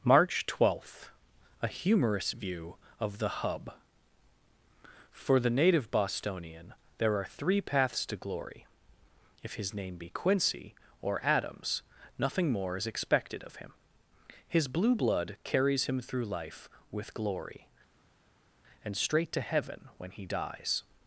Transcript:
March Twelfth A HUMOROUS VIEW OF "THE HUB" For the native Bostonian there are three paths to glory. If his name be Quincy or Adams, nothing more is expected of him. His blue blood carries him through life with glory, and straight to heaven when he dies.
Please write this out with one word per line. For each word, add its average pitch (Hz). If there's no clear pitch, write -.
March 143
Twelfth -
A 117
HUMOROUS 123
VIEW 98
OF 104
"THE 107
HUB" -
For -
the 120
native 143
Bostonian 92
there 107
are 95
three 190
paths 135
to 107
glory. 95
If -
his 101
name 92
be 85
Quincy -
or -
Adams, -
nothing 143
more 95
is -
expected -
of -
him. -
His 156
blue 190
blood 101
carries 135
him 135
through 120
life 85
with 104
glory, 98
and 104
straight -
to -
heaven 139
when 92
he 98
dies. 87